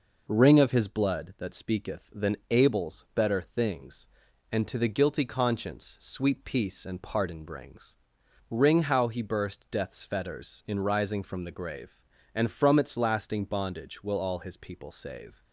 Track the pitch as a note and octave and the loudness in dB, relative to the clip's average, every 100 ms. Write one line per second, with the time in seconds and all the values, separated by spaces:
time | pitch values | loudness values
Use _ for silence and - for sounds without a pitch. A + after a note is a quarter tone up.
0 | _ _ - G#2+ C3 D3+ C3+ B2+ G2+ - | _ _ -2 6 8 10 8 2 0 0
1 | G2 E2 D#2+ - F2+ - - A2 F#2+ G2 | 0 0 -8 -10 -10 -8 -2 -2 -2 -10
2 | _ G#2 G2+ G#2+ _ A#2+ C#3 G#2+ E2 - | _ -4 -2 -2 _ 6 6 4 -4 -10
3 | _ - G#2+ G2 - - A2+ D#2+ C2 - | _ 0 2 0 -2 -2 -2 -2 -12 -18
4 | - _ _ _ _ A2 G#2 A#2 A#2 G#2 | -20 _ _ _ _ -2 -2 0 0 2
5 | C#3+ - - B2+ B2 A#2 - C2 - - | 2 2 -4 0 0 0 -4 -10 -14 -12
6 | - - C3+ C3+ - C3 G2 - F#2+ F#2 | -10 -2 0 -2 -4 -2 -2 -6 -10 -10
7 | - G#2+ F#2 D#2+ D#2+ C#2+ B1+ - - _ | -4 -2 -2 -6 -10 -12 -14 -18 -20 _
8 | _ _ _ _ _ A2+ C#3+ E3 C#3+ C3+ | _ _ _ _ _ 2 4 4 4 2
9 | A#2+ A#2 G#2 G#2+ G2+ - _ G#2+ F#2 - | 2 -2 -2 -2 -2 -6 _ -4 -4 -6
10 | - G2 F2+ D2+ - - - G2+ G2 G#2 | -6 -6 -4 -8 -10 -12 -6 -2 0 0
11 | G2+ G#2 F#2 F#2 E2+ D#2+ F2 C#2+ B1 _ | 0 -2 -4 -6 -8 -8 -8 -8 -14 _
12 | _ _ _ A2 A#2 - C#3+ D3 C#3 - | _ _ _ -2 -2 4 6 6 2 -2
13 | A2+ A2 - G#2+ G2+ G2+ F#2+ F2 - - | 0 0 -2 -4 -2 -4 -4 -6 -12 -10
14 | G2+ G2 F#2 F2+ F#2+ - - F2+ C#2+ - | -4 -2 -2 -4 -8 -12 -14 -12 -12 -12
15 | - B1 G#1+ - _ | -10 -12 -14 -20 _